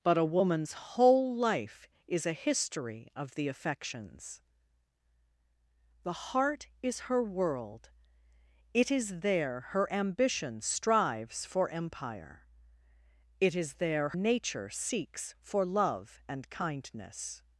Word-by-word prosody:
But 170 -2 +6
a 165 - +5
woman's 165 -2 +2
whole 255 +1 +6
life 215 - -1 0.2
is 175 -2 -1
a 170 - +1
history 120 - -2
of 135 -2 -8
the 150 -2 -1
affections. 130 - -7 1.6
The - - -6
heart 280 +3 +2
is 255 0 -3
her 250 -1 +4
world; 145 - -3 0.8
it 245 +3 +5
is 220 -11 -1
there 150 -11 0
her 195 +1 +3
ambition 195 - +1
strives 115 - +2
for 185 -1 +1
empire; 165 - -9 0.9
it 185 -2 +4
is 165 -6 -3
there 155 -1 0
nature 225 +7 0
seeks - - -4
for 200 -2 0
love 180 - 0
and 135 -2 -8
kindness. 135 - -7
175 Hz, 115 wpm, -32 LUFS, 140-215 Hz, 1.6 s, But